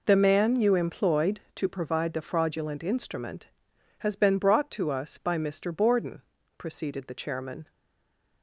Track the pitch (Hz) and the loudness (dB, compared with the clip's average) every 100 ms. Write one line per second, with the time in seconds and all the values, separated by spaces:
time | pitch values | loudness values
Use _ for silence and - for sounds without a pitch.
0 | - 196 196 196 220 254 208 185 170 - | 4 6 6 4 4 4 4 4 0 0
1 | 185 151 165 208 _ - 190 185 156 160 | 2 2 2 -2 _ -4 -4 -2 -2 0
2 | 165 160 - 170 160 160 151 147 170 247 | 0 -4 -2 0 0 -2 -6 -4 -2 -4
3 | - 127 117 170 - _ _ _ _ _ | -4 -8 -8 -10 -16 _ _ _ _ _
4 | 208 196 196 196 196 233 285 - 156 131 | -6 2 2 4 4 4 0 -4 -2 -2
5 | 151 - 180 170 156 - 175 165 220 240 | -6 -6 -4 -2 -4 -4 -8 0 2 2
6 | 160 - _ _ _ _ 165 - 151 139 | -2 -12 _ _ _ _ -12 -6 -6 -6
7 | 127 131 - 131 131 139 156 _ _ _ | -10 -10 -6 -6 -6 -10 -14 _ _ _
8 | _ _ _ _ | _ _ _ _